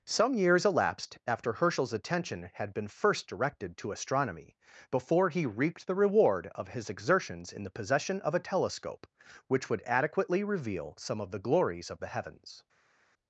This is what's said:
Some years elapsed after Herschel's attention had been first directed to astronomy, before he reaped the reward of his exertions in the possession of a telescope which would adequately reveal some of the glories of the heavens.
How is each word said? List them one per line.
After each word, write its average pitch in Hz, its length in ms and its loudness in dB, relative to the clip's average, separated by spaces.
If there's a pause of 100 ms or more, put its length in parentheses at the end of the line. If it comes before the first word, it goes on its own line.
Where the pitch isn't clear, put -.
Some 247 280 4
years 180 300 6
elapsed 107 600 2
after 117 260 -2
Herschel's 143 400 2
attention 110 600 -4
had 104 180 -6
been 104 140 -4
first - 400 0
directed 101 500 -4
to - 140 -6
astronomy, 95 640 -4 (360)
before 165 380 2
he 160 160 0
reaped 127 440 -2
the 185 80 -2
reward 190 580 4
of 104 140 -8
his 110 240 -8
exertions 101 600 -2
in - 120 -10
the 95 100 -8
possession 139 480 -2
of 156 140 -2
a 170 100 -2
telescope - 600 -4 (400)
which 131 240 0
would 107 160 0
adequately 156 560 0
reveal 107 560 -4
some 110 200 -6
of 98 120 -8
the 101 100 -8
glories 113 480 0
of 87 100 -12
the 90 140 -10
heavens. - 500 -10 (680)